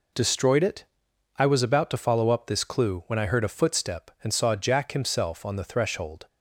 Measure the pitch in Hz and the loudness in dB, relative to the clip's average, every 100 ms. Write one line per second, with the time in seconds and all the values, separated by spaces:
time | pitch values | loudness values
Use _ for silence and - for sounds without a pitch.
0 | _ - 117 - 131 139 185 - _ _ | _ -2 0 2 4 4 2 -4 _ _
1 | _ _ _ - 139 139 120 139 160 123 | _ _ _ 0 2 4 4 2 0 -2
2 | - 117 113 117 - 104 - - 113 90 | 0 2 2 2 0 -4 -4 0 0 -2
3 | - 110 101 120 104 - 160 - - 85 | -4 -4 0 0 0 0 0 0 -4 -8
4 | - _ 110 - 120 107 117 135 139 143 | -12 _ -6 0 0 0 0 0 0 -6
5 | 123 - 87 85 104 98 92 123 107 - | -4 -2 -4 -4 -8 -6 -4 -2 -2 -4
6 | 80 78 - _ | -8 -10 -20 _